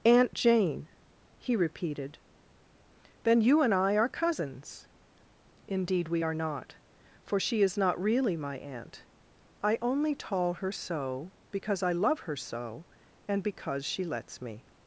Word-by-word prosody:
'Aunt 240 +2 +7
Jane!" 210 - +3 0.5
he 250 - -1
repeated; 155 -5 -2 1.0
"then 230 0 +5
you 265 +8 +6
and 255 -7 +4
I 195 +1 +3
are 220 +4 +4
cousins.''" 160 - -4 0.8
Indeed 185 -3 -1
we 165 0 0
are 160 -1 0
not, 160 -3 -5 0.5
for 200 - 0
she 215 +2 +1
is 195 0 +3
not 185 -3 +2
really 220 -2 +2
my 140 -2 -5
aunt; 130 -3 -12 0.6
I 210 +2 +3
only 285 +5 +1
tall 180 -8 -1
her 190 +2 -4
so, 150 -4 -5 0.2
because 195 -1 -2
I 180 -1 +2
love 310 - +2
her 150 - -2
so, 120 +2 -8 0.4
and 200 -1 0
because 140 -9 -4
she 185 - -1
lets 165 - -6
me." 115 -1 -11
185 Hz, 145 wpm, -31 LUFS, 150-220 Hz, 1.0 s, Aunt